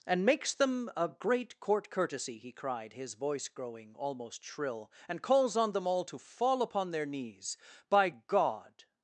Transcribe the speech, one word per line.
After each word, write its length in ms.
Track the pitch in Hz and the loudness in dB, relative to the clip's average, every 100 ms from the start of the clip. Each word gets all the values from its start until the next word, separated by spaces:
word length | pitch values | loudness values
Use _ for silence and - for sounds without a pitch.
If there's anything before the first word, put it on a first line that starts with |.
| - | 2
"And 180 | 180 | 4
makes 280 | 196 302 - | 4 4 0
them 340 | - 269 254 240 - | 2 2 2 -4 -2
a 100 | 170 | -2
great 520 | - 190 247 247 - | -2 0 0 -2 -8
Court 300 | - 208 - | 0 0 0
courtesy," 480 | 190 170 139 - 113 | -2 -2 -2 -8 -10
he 140 | 127 | -14
cried, 420 | - 139 120 110 | -8 -6 -6 -8
his 200 | 123 131 | -10 -12
voice 340 | 107 139 143 - | -4 -4 -2 -6
growing 460 | - 123 113 110 | -8 -10 -10 -16
almost 480 | 110 143 131 117 - | -6 -6 -6 -10 -12
shrill, 480 | - - 139 113 107 - - | -14 -4 -4 -4 -10 -18 -10
"and 140 | 170 | -8
calls 340 | - 269 254 | 4 4 6
on 180 | 214 220 | 2 2
them 120 | 196 | 0
all 180 | 180 185 | 0 0
to 120 | 175 135 | -2 -10
fall 440 | - - 247 262 | -16 0 2 2
upon 280 | 226 202 185 | 2 0 -2
their 160 | 160 | -2
knees, 520 | 147 143 120 95 - - - - _ | -4 -4 -6 -8 -12 -12 -16 -20 _
by 200 | 202 190 | 4 4
God! 760 | 120 - 196 151 107 - - - _ | -2 2 4 4 0 -12 -20 -20 _